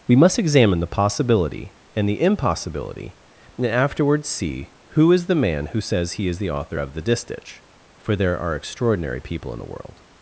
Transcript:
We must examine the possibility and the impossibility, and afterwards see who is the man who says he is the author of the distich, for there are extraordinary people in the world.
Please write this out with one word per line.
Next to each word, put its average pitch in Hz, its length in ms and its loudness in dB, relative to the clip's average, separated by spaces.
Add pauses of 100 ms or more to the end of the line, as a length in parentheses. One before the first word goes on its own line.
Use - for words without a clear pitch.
We 123 80 6
must 165 240 6
examine 131 400 4
the 85 80 -2
possibility 104 880 0 (200)
and 101 120 0
the 104 140 -2
impossibility, 80 920 -2 (420)
and 123 80 -2
afterwards 139 600 0
see 69 440 -6 (160)
who 160 240 6
is 175 160 2
the 180 80 2
man 82 320 0
who 110 140 -4
says 87 320 -2
he 98 140 -4
is 87 100 -2
the 98 120 -4
author 73 300 -6
of 69 160 -6
the 80 80 -8
distich, - 600 -4 (360)
for - 180 -2
there 90 240 0
are 82 160 -2
extraordinary 82 640 -2
people 69 340 -8
in 57 60 -8
the 50 80 -10
world. 50 360 -16 (200)